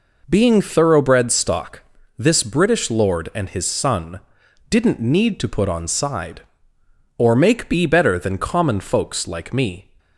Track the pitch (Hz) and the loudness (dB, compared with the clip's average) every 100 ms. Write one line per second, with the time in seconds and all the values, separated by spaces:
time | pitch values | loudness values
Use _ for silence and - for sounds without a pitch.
0 | _ _ - 180 240 214 - - 165 156 | _ _ -2 2 4 4 2 2 4 4
1 | 135 127 120 - - 85 - - _ _ | 6 2 2 -2 -2 -4 -6 -18 _ _
2 | _ - 127 165 113 135 202 226 - 113 | _ -2 0 0 -2 0 0 0 -2 0
3 | 101 85 80 110 95 98 - - 143 101 | 2 0 -6 -8 -6 -6 -6 -4 -2 -2
4 | 82 90 _ _ _ _ _ 226 226 - | -6 -16 _ _ _ _ _ 0 2 0
5 | 117 165 233 175 110 - 95 82 82 - | 0 0 0 -4 -6 -4 -4 -4 -6 -6
6 | 143 117 85 85 _ _ _ _ _ _ | -6 -6 -10 -16 _ _ _ _ _ _
7 | _ - 117 117 180 240 - 165 165 160 | _ 0 2 4 4 2 -2 -2 2 2
8 | 139 90 95 95 - 175 160 101 - 120 | 2 0 -4 -6 -4 0 0 -2 -2 -4
9 | 85 - - 85 - 127 117 90 _ _ | -2 -8 -8 -10 -6 -4 -4 -6 _ _
10 | _ | _